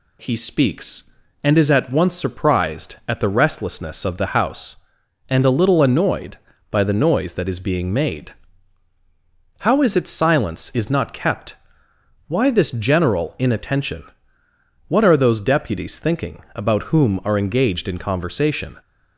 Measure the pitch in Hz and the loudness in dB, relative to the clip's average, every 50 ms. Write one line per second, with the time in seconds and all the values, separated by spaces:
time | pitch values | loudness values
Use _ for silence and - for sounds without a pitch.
0 | _ _ _ _ - - 113 110 - - - - 143 104 71 - - - - - | _ _ _ _ -6 -4 -4 -4 -4 -4 0 0 0 0 0 -6 -10 -10 -10 -12
1 | - - _ _ _ _ _ _ - 147 151 165 156 139 147 131 - - 127 151 | -14 -18 _ _ _ _ _ _ 0 2 4 4 4 4 2 2 2 0 0 0
2 | 175 185 - - - 127 - - - 151 135 101 87 80 78 82 - - - - | 0 0 0 -2 -4 -6 -6 0 0 2 2 2 0 -2 -6 -10 -12 -14 -16 -12
3 | _ - - - - 101 95 113 143 156 - - 107 87 - - - 78 76 - | _ -8 -4 -2 -2 0 2 2 2 2 0 -4 -6 -6 -6 -8 -10 -10 -10 -6
4 | - 95 87 90 98 92 - 120 98 71 - - - - - - _ _ _ _ | -6 -6 -2 -2 -6 -2 0 0 0 0 -4 -10 -12 -14 -16 -18 _ _ _ _
5 | _ _ _ _ _ - 131 131 131 131 131 147 180 196 185 160 147 127 123 151 | _ _ _ _ _ -2 0 2 4 4 4 4 4 4 4 4 4 4 4 2
6 | 196 185 104 - - - - - _ _ _ _ _ _ - 107 101 101 101 104 | 2 0 -2 -4 -8 -12 -16 -20 _ _ _ _ _ _ 0 0 2 2 2 2
7 | 135 170 147 90 85 85 - - 90 92 92 90 90 98 92 90 90 92 98 127 | 2 2 2 0 0 -4 -6 -4 -4 -4 -4 -4 -4 -2 -2 -2 -2 -2 -2 0
8 | 156 135 82 76 - - - - - - _ _ _ _ _ _ _ _ _ _ | -2 -2 -4 -8 -12 -16 -20 -20 -20 -20 _ _ _ _ _ _ _ _ _ _
9 | _ _ _ _ _ _ _ _ _ _ _ _ - 208 254 285 294 226 - 185 | _ _ _ _ _ _ _ _ _ _ _ _ 0 0 2 2 2 2 2 0
10 | - - - - 160 165 165 143 107 85 82 - - - - 123 104 - 135 139 | -2 -2 -2 0 2 4 4 2 2 0 -4 -6 -10 -4 -4 -4 -2 0 0 -2
11 | 117 - - - - 165 123 - - - - _ _ _ _ _ _ _ _ _ | -2 -2 -8 -4 -2 -2 -2 -2 -8 -14 -14 _ _ _ _ _ _ _ _ _
12 | _ _ _ _ _ _ 147 190 247 277 233 214 151 - - 113 101 120 143 170 | _ _ _ _ _ _ -2 0 0 2 2 2 0 0 -2 -4 0 2 2 4
13 | 170 127 101 85 85 - - - 127 127 117 104 - - 139 139 139 - - 78 | 4 2 2 0 -2 -4 -4 -2 0 0 0 -2 -2 -4 -4 -4 -2 -4 -10 -10
14 | - - _ _ _ _ _ _ _ _ _ _ _ _ _ _ _ _ 156 208 | -12 -20 _ _ _ _ _ _ _ _ _ _ _ _ _ _ _ _ 0 4
15 | 220 190 160 143 135 120 113 107 101 131 135 147 - - 104 82 82 - - - | 6 6 6 6 6 4 2 2 0 0 0 0 0 -4 -6 -6 -6 -10 -10 -4
16 | - 156 170 - - 82 82 - - _ - - 104 113 110 104 - - - 160 | -2 -2 -2 -2 -6 -10 -10 -16 -20 _ -12 -4 -2 0 0 0 0 0 2 4
17 | 143 107 98 92 - 104 107 101 101 98 104 127 135 110 90 87 - 98 90 87 | 4 4 2 -2 -2 0 0 0 0 0 0 0 0 0 0 -4 -6 -8 -8 -6
18 | - 104 95 90 85 90 - - 143 156 139 - - 71 - - _ _ _ _ | -4 -4 -4 -4 -4 -6 -2 0 0 0 -2 -4 -10 -12 -14 -20 _ _ _ _
19 | _ _ _ | _ _ _